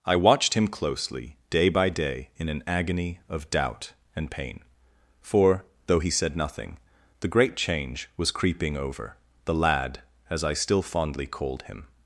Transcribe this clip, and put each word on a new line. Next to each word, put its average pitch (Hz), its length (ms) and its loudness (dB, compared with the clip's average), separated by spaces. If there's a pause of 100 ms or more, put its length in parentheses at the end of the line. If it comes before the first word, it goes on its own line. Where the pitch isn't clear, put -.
I 90 100 4
watched 107 400 4
him 110 120 4
closely, 65 680 -6 (140)
day 82 200 4
by 92 200 4
day, 69 480 -4
in 80 120 -4
an 76 160 -6
agony 87 540 -2 (100)
of 76 200 -6
doubt 67 420 -2 (240)
and 78 160 -6
pain. 67 300 -10 (600)
For, 95 420 4 (240)
though 87 120 4
he 85 100 0
said 82 260 -2
nothing, 78 420 -6 (420)
the - 80 -4
great 120 280 4
change 71 640 -4
was 85 140 -2
creeping 82 440 0
over 67 400 -8 (300)
"the 82 80 0
lad," 73 460 0 (300)
as 80 140 -2
I 76 100 0
still 98 280 2
fondly 73 460 -4
called 65 360 -6
him. - 240 -16 (180)